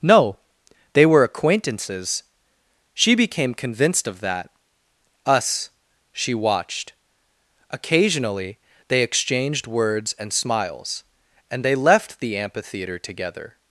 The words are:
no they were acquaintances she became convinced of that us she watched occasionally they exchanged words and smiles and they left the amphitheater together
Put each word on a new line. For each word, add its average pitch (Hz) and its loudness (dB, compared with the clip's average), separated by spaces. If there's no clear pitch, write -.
no 160 4
they 147 8
were 156 8
acquaintances 113 -2
she - 2
became 165 0
convinced 131 -2
of 92 -8
that 90 -6
us - 0
she - -6
watched 107 -4
occasionally 123 -2
they 127 2
exchanged 135 -2
words 110 -2
and 107 -10
smiles 101 -4
and 127 -6
they 135 2
left 160 2
the 113 -4
amphitheater 98 -8
together 90 -12